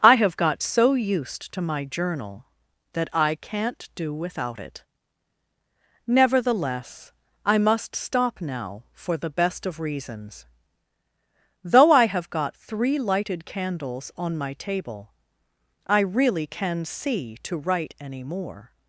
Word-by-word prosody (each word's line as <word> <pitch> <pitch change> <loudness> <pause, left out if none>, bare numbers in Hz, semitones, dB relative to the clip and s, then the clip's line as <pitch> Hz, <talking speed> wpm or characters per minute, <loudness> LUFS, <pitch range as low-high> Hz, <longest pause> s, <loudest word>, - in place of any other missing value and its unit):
I 225 +4 +13
have 205 -8 +2
got 160 -3 +1
so 240 +3 +5
used 200 - -2
to 185 - -5
my 155 -4 -2
Journal 135 - -5 0.5
that 165 0 -2
I 155 -1 +3
can't 215 +8 -5
do 155 -4 -4
without 150 -8 -5
it. - - -13 1.2
Nevertheless, 240 - +2 0.3
I 210 +1 +5
must 215 +2 +2
stop 250 -2 0
now 120 - -7
for 170 -2 -4
the 160 +1 -5
best 175 +5 0
of 175 -4 -5
reasons. 115 - -7 1.2
Though 255 - +9
I 265 -6 +9
have 180 -6 -3
got 150 -4 -3
three 245 +7 -2
lighted 195 -6 -1
candles 165 -10 -6
on 170 -2 -3
my 140 -2 -4
table, 130 - -7 0.7
I 210 0 +5
really 200 - +2
can 170 +1 -4
see 160 - -4
to 175 - -4
write 165 +1 -2
any 135 -2 -10
more. 140 - -9
170 Hz, 135 wpm, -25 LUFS, 140-210 Hz, 1.2 s, I